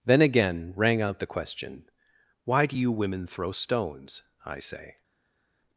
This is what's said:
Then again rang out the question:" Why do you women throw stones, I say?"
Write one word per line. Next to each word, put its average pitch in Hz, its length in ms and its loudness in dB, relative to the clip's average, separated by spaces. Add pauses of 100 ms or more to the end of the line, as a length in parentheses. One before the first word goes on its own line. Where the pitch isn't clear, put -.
Then 127 180 6
again 95 540 4
rang 113 260 4
out 101 180 -2
the 92 80 -6
question:" 67 600 -10 (560)
Why 135 200 2
do 139 120 -6
you 123 160 0
women 95 340 -2
throw 92 260 -4
stones, 80 760 -4 (200)
I 71 160 -10
say?" - 380 -12 (800)